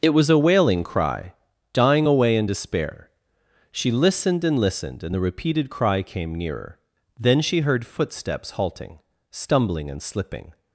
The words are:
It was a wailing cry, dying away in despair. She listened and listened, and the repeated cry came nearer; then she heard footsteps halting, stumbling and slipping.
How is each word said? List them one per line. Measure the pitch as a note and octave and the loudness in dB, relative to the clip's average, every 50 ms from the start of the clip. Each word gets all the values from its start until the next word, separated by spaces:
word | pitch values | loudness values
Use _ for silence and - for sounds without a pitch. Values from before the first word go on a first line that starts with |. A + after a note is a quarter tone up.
It | - D#3+ D3 | 2 4 4
was | D#3 D3+ D3 | 4 4 6
a | D#3+ | 4
wailing | D3+ D3 E3+ F#3 G3 F3 A#2+ F#2 F2 E2+ | 4 6 4 4 4 4 4 2 2 0
cry, | - - G2 D#2+ D2 A#1+ G1+ G1+ F#2 - _ _ _ _ _ _ _ - | -2 -2 -2 0 0 -2 -4 -8 -14 -18 _ _ _ _ _ _ _ 0
dying | B2+ A#2+ C3+ D3 D3+ D3+ | 2 2 4 4 4 4
away | D3+ C#3+ C3+ B2 A#2 A2+ | 4 4 4 4 4 2
in | A2 G#2+ | 2 0
despair. | G2 G2+ - - - - F2 D#2 C#2+ - - - _ _ _ _ _ _ _ _ _ _ _ _ _ | -2 -4 -4 -6 -6 -4 -4 -4 -4 -8 -16 -20 _ _ _ _ _ _ _ _ _ _ _ _ _
She | - - - B2+ | -12 -4 -2 0
listened | A#2 B2 D#3 F#3+ F#3+ - - F#3+ F3+ F3 E3+ | 0 4 2 2 2 2 -2 -2 0 0 0
and | E3 D3+ B2+ | 0 2 2
listened, | G#2 F#2 - - - C#2 B1+ - | 2 0 0 -2 -10 -10 -10 -10
and | - E2 F2+ | -6 -4 -2
the | F#2 | 0
repeated | F#2 F#2 - - - D#3+ D#3 D#3 C#3+ C3+ | -2 -2 -4 -4 -6 -2 -2 -2 -4 -4
cry | - - B2 G#2 G2 G2 | -4 -2 0 0 0 0
came | F#2+ - - G2 E2+ D#2+ E2 | -2 -4 -6 -6 -6 -4 -6
nearer; | E2 F2 D#2+ C#2+ A1 G1+ - - _ _ _ _ _ _ _ _ - | -6 -4 -6 -6 -8 -10 -14 -18 _ _ _ _ _ _ _ _ -2
then | A2+ B2 B2+ D3 | 2 2 2 2
she | D#3 - F#3 E3+ | 2 0 -2 0
heard | D3 D3 C3+ A#2+ A#2 | 0 0 0 -2 -4
footsteps | - - - D#3 - - - - G2 D#2 - - - | -8 -4 -4 -4 -4 -4 -10 -8 -6 -8 -6 -8 -12
halting, | - - G2+ F2 - - - - - - _ _ _ _ _ _ | -6 -4 -4 -4 -4 -10 -16 -16 -16 -20 _ _ _ _ _ _
stumbling | - - - - D3+ C3 A#2+ G2 E2+ D#2+ D2 C#2+ | -16 -16 -2 0 2 2 2 0 -2 -4 -4 -6
and | C#2 C#2+ | -10 -10
slipping. | - - - G#2 F#2 _ - A1+ - E2 - _ _ _ | -12 -8 -6 -6 -6 _ -10 -12 -12 -16 -20 _ _ _